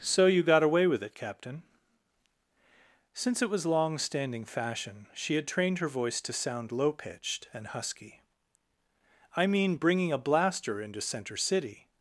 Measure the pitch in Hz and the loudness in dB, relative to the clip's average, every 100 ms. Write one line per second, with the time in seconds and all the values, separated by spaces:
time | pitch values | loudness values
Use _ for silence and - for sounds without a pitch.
0 | - - 185 185 165 160 156 170 180 123 | 2 6 6 6 6 6 6 4 4 2
1 | 104 - 110 98 123 151 - _ _ _ | -2 -8 -10 -8 -12 -14 -16 _ _ _
2 | _ _ _ _ _ _ _ _ _ _ | _ _ _ _ _ _ _ _ _ _
3 | _ - 247 240 233 202 165 160 160 156 | _ -6 -4 0 0 0 2 2 2 -2
4 | - 147 135 117 110 - 117 117 - 104 | -4 -4 -4 -6 -6 -6 -4 -6 -10 -14
5 | 104 - - 156 147 - 180 180 165 127 | -18 -12 -2 -2 0 -2 0 0 -2 -2
6 | 120 - - - 143 120 113 117 147 151 | -2 -4 -6 -6 -4 -6 -6 0 0 0
7 | - 82 - - - 117 104 135 - - | -12 -10 -8 -8 -10 -14 -10 -8 -8 -10
8 | 107 - _ _ _ _ _ _ _ _ | -16 -20 _ _ _ _ _ _ _ _
9 | _ _ _ - 190 202 196 165 165 185 | _ _ _ 0 2 4 2 2 2 2
10 | 175 139 135 151 185 175 - 104 104 104 | 2 -2 2 2 2 -2 -6 -6 -8 -8
11 | - 117 101 107 - 190 139 104 _ _ | -8 -8 -8 -6 -2 -2 -2 -14 _ _